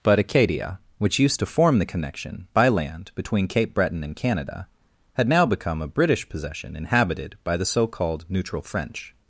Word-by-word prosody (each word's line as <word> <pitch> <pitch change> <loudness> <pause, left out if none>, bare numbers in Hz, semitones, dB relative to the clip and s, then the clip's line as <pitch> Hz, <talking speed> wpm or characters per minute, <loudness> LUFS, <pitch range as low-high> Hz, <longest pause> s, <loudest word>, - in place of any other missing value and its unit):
But 105 -1 +6
Acadia, 95 -1 +2 0.2
which 105 +2 +1
used 140 +1 +4
to - - 0
form 160 -6 +4
the 90 - +1
connection 85 +1 -8
by 115 +4 +7
land 85 - -2
between 100 -4 -1
Cape 115 +2 0
Breton 85 -5 0
and 75 +1 -9
Canada, 110 - -3 0.5
had - - +1
now - - +6
become 80 -2 -2
a 80 - -6
British - - +2
possession - - -9
inhabited - - 0
by 85 - 0
the 95 - -2
so 115 -1 +2
called 80 -7 -4
'neutral 95 -1 -4
French.' - - -7
95 Hz, 180 wpm, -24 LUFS, 80-115 Hz, 0.5 s, by